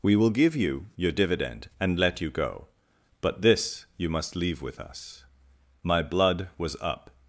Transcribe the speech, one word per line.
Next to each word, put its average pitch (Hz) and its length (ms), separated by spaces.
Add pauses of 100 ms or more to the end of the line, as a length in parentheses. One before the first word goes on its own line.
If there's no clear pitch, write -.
We 101 120
will 110 160
give 151 240
you 82 400
your 87 160
dividend 76 560 (100)
and 90 200
let 90 220
you 80 100
go; 67 380 (520)
but 87 220
this - 420 (140)
you 87 100
must 80 280
leave 85 260
with 64 180
us." - 440 (580)
My 85 200
blood 92 540
was 82 240
up. - 300 (180)